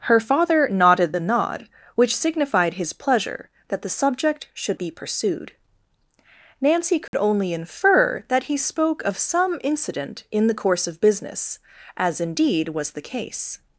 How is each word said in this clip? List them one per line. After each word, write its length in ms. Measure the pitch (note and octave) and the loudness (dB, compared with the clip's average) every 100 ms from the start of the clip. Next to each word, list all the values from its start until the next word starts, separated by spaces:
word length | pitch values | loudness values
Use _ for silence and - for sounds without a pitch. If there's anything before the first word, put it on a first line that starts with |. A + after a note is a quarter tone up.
Her 140 | - A3+ | 4 2
father 480 | A3 C#4+ E4+ C4 F#3+ | 4 2 4 2 2
nodded 460 | F#3+ F3+ F3+ E3+ | 4 6 6 2
the 100 | F3 | 0
nod 460 | E3+ A3+ - - - _ - | 0 0 -2 -6 -14 _ -6
which 200 | - A#3+ | 2 2
signified 600 | - E4 D#4+ C#4 G3 F3 | 2 -2 0 0 2 0
his 180 | E3+ E3 | -2 -8
pleasure 560 | - - A#3+ - - - _ _ | -4 0 0 0 -10 -14 _ _
that 140 | F#3+ | -8
the 80 | F#3 | -6
subject 580 | - C#4 B3+ D#4 D4+ - | -2 -2 0 -2 -2 -12
should 260 | - - F#3 | -8 -6 -4
be 120 | E3+ | -6
pursued. 640 | - - - G#3+ D#3+ D2+ _ _ _ _ _ _ _ _ _ - _ | -8 -10 -4 -2 -4 -10 _ _ _ _ _ _ _ _ _ -20 _
Nancy 380 | C4+ E4+ E4+ E4 | 2 2 2 -2
could 180 | - - | -2 -2
only 360 | G#3 G#3 F#3+ | 0 0 -2
infer 720 | E3 E3 - G4 F4 E3+ - - | -4 -8 0 4 4 4 -2 -2
that 160 | B3+ | -2
he 120 | C4 C#4 | 0 -4
spoke 460 | - - D#4+ D#4 | -2 0 0 0
of 160 | - F#3+ | -4 -4
some 400 | - F4 F#4 E4+ | -2 0 0 0
incident 640 | C#4 D4+ - D3 C#3 - - | -2 -2 -4 -6 -8 -12 -4
in 160 | G#3+ A3 | 2 2
the 80 | |
course 320 | A3 G3 F3+ - | 2 0 0 -2
of 140 | D#3+ | 2
business, 580 | G#3+ G3+ - - - - _ - - - | 2 2 -6 -10 -10 -12 _ -20 -18 -2
as 240 | F3+ D#3+ | -2 0
indeed 480 | E3+ D#3+ D#4 E3+ D#3+ | -4 0 2 2 0
was 220 | D#3 D3 | -4 -6
the 100 | - | -10
case. 580 | - B3 - - - - _ | -10 -8 -8 -10 -12 -14 _